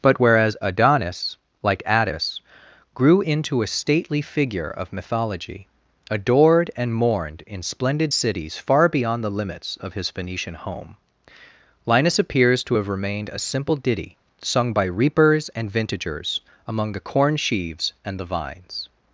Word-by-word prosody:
But 135 -1 +5
whereas 110 -3 +5
Adonis, 95 -3 +2 0.2
like - - 0
Attis, - - +1 0.5
grew 165 +9 +6
into 150 - -1
a 105 - -2
stately 150 -1 0
figure 130 - -3
of - - -9
mythology, 100 -4 -5 0.4
adored 145 +11 +5
and 120 -1 -2
mourned 100 -10 -1
in 100 -3 -11
splendid 135 - -1
cities 95 - -1
far 150 +6 +4
beyond 120 -6 -1
the 105 - -3
limits 100 -4 -6
of - - -9
his - - -3
Phoenician 90 -2 -7
home, - - -11 0.9
Linus 130 - +4
appears 125 -8 +4
to 120 - 0
have 105 -3 +1
remained 100 +1 -4
a 100 - -8
simple 135 +10 -1
ditty 125 -6 -4 0.2
sung 120 -2 0
by 105 -2 +2
reapers 155 - +3
and 115 -3 -7
vintagers 110 +1 -3 0.3
among 110 -1 -3
the 100 - -6
corn 140 +9 +1
sheaves 85 - -2
and 95 -1 -7
the 95 - -7
vines. 90 0 -7
115 Hz, 145 wpm, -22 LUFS, 100-140 Hz, 0.9 s, grew